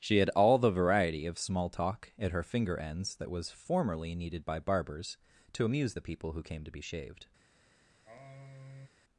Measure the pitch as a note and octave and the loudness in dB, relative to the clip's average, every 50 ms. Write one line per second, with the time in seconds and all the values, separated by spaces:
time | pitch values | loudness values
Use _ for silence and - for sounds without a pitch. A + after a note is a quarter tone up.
0 | - - G#2+ G2+ F#2+ F2+ - G2 G2+ A2+ C3 B2+ A#2+ A2+ F#2 F2+ F2+ F2 G2 G#2 | 2 4 6 6 6 6 6 6 8 8 8 8 6 4 4 6 4 6 6 6
1 | F#2 E2+ D#2+ D2+ D2+ E2+ E2+ - - - F#2+ F2+ F2 F2 - - E2+ F#2 G#2+ - | 4 2 0 -2 -4 -4 -6 -6 -4 -2 0 0 0 -2 -2 -2 -2 -2 -2 -4
2 | - - _ - G#2+ F2+ F2 F2 E2+ - - A#2+ A2+ F2+ F2 - D#2 D#2 D#2 E2+ | -14 -20 _ -4 -2 0 0 -2 -4 -2 0 0 0 0 0 -2 -4 -6 -6 -6
3 | F#2+ - - _ - - F2 F2 E2+ - - - - - E3+ F#3 E3+ G#2+ E2 D#2+ | -6 -6 -6 _ -8 -6 -6 -6 -6 -8 -12 -14 -4 -2 0 0 0 0 -2 -4
4 | E2 E2 E2+ E2+ F2 E2+ E2 E2 D2 - D#2 D#2+ D2 - G2 F#2 D2+ C#2+ D2 D#2 | -4 -6 -6 -6 -6 -6 -6 -6 -4 -4 -4 -4 0 2 2 2 2 -2 -8 -10
5 | E2+ - - _ _ _ _ - _ - - - A#2+ A2 C3 D3 C#3+ A2 - - | -10 -12 -14 _ _ _ _ -20 _ -14 -2 0 0 0 2 0 -2 -2 -4 -6
6 | - - E2 - - D#2+ D#2 E2+ D#2+ - E2 D#2+ D2+ D#2 - D2+ - - - E2 | -8 -8 -8 -6 -6 -6 -6 -6 -8 -8 -10 -10 -10 -10 -12 -12 -10 -8 -8 -8
7 | C#2 A1+ - - - _ _ _ _ _ _ _ _ _ _ _ _ _ _ _ | -8 -10 -14 -18 -20 _ _ _ _ _ _ _ _ _ _ _ _ _ _ _
8 | _ A2+ A#2 B2+ C3+ C3+ C3+ C3+ C3+ C3+ C3+ C3+ C3+ C3+ C3+ C3+ C3+ - _ _ | _ -20 -20 -20 -20 -20 -18 -18 -18 -18 -18 -18 -18 -18 -18 -18 -20 -20 _ _
9 | _ _ _ | _ _ _